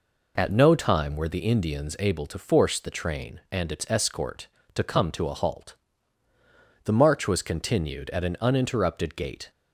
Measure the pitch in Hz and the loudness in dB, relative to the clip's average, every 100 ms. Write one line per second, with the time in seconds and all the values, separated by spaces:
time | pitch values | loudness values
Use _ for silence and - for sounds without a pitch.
0 | _ _ _ - 87 101 143 165 - 87 | _ _ _ -2 0 6 6 6 4 2
1 | 73 73 80 87 104 117 82 71 76 - | 2 -4 -4 -2 0 2 0 -4 -6 -2
2 | 101 80 73 - - 156 95 - 82 - | -2 -2 -6 -10 2 4 4 0 -8 -6
3 | 87 71 - - _ 95 82 78 - 110 | -6 -6 -8 -14 _ -4 -4 -6 -2 0
4 | - - 67 - - _ _ - - - | 0 -4 -6 -8 -20 _ _ -6 0 0
5 | 87 - 78 69 85 - - - _ _ | 0 -2 -4 -2 -4 -4 -18 -20 _ _
6 | _ _ _ _ _ _ _ _ - 110 | _ _ _ _ _ _ _ _ 0 6
7 | 151 - - 87 - 82 - 113 76 67 | 6 4 0 -2 -2 -6 -2 -2 -2 -6
8 | - 90 87 87 120 135 127 117 87 - | -6 -4 -4 0 0 2 0 0 0 0
9 | 85 - 67 - - _ _ | -6 -4 -8 -8 -18 _ _